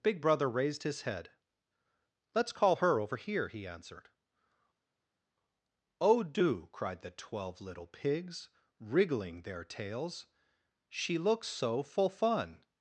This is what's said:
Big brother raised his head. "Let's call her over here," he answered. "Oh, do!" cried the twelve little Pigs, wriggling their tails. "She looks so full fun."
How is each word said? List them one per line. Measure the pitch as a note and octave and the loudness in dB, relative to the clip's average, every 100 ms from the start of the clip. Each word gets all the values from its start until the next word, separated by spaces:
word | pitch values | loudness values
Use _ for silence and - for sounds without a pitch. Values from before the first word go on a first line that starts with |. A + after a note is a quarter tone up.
Big | A3 F#3 | 0 2
brother | D3+ D3+ C#3 | 4 4 4
raised | A#2 C#3+ D3 | 2 0 -2
his | D#3 C#3 | -6 -4
head. | C3 F#2+ E2+ _ _ _ _ _ _ _ _ _ _ | -4 -6 -10 _ _ _ _ _ _ _ _ _ _
"Let's | A3 A#3 | -2 -2
call | - G3+ E3+ | 4 4 6
her | F3+ B2 | 4 4
over | G#2 B2 | 0 -6
here," | - G#3 G2 | -4 -4 -4
he | G#2+ F#2+ | -6 -10
answered. | E2+ - F#2+ - _ _ _ _ _ _ _ _ _ _ _ _ _ _ _ _ _ _ _ | -12 -14 -18 -20 _ _ _ _ _ _ _ _ _ _ _ _ _ _ _ _ _ _ _
"Oh, | F#3 A#3+ | 6 6
do!" | F3 C#3+ F3 G2 - | 4 2 2 2 -6
cried | - G2 F#2 | -6 -6 -6
the | F#2 | -12
twelve | - - G#2+ F#2+ F2+ | -14 -8 -6 -6 -8
little | F#2+ F2 F2 | -12 -12 -16
Pigs, | - C#3+ D3+ F3+ E3+ - _ _ _ | -4 -2 -2 -4 -14 -16 _ _ _
wriggling | G#2+ D3 G3 B2 F#2 E2+ | -2 2 2 0 -2 -8
their | F#2 F2+ | -10 -10
tails. | E2 - G2+ A2+ E3+ - - _ _ _ _ _ _ | -10 -10 -8 -6 -6 -10 -16 _ _ _ _ _ _
"She | - - E3 | -8 -2 0
looks | F#3 A3+ - | 2 2 -2
so | - B2 A#2 | -2 0 0
full | C#3 - F#3+ | -2 2 2
fun." | - A3 G#3+ F2 E2 _ _ | 2 2 2 -2 -10 _ _